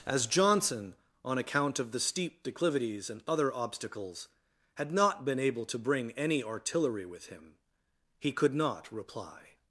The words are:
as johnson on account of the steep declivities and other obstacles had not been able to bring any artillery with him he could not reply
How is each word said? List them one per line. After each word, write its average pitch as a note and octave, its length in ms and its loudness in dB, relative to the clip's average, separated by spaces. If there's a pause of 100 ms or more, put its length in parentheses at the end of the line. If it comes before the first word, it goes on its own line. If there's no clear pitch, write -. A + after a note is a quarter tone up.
as C3 200 2
johnson D#3 680 4 (280)
on B2+ 140 -2
account C#3+ 400 2
of A#2+ 140 -2
the B2 80 -2
steep - 420 -2
declivities B2 680 0
and A2+ 180 -10
other D3+ 260 2
obstacles A2 720 -6 (480)
had D3 160 -4
not F#3+ 340 4
been C3 140 0
able B2+ 260 0
to - 120 -6
bring A#2+ 360 0
any D3 300 0
artillery A2 640 0
with F2 220 -14
him D#2+ 280 -16 (640)
he D3 120 2
could C#3 220 4
not C3+ 380 -2
reply G2 600 -10 (180)